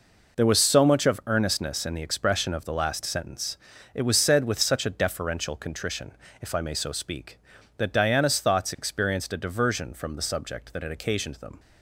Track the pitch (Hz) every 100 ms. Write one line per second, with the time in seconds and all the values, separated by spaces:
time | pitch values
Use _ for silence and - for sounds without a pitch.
0 | _ _ _ - 113 107 - 143 143 143
1 | 139 98 - 110 104 - 78 - 85 82
2 | 78 - 101 98 - 82 - 80 80 -
3 | - 90 80 - - - - - - -
4 | 120 110 - 147 120 107 - 131 107 92
5 | 92 - 85 82 - 76 85 80 87 -
6 | 60 - - - - 87 80 76 78 71
7 | - 73 - - _ - - - 104 113
8 | 107 127 143 - 117 95 - - - -
9 | 98 95 - 90 90 98 120 110 64 -
10 | 80 73 - 82 - 62 - 87 80 78
11 | - 104 82 71 55 - _ _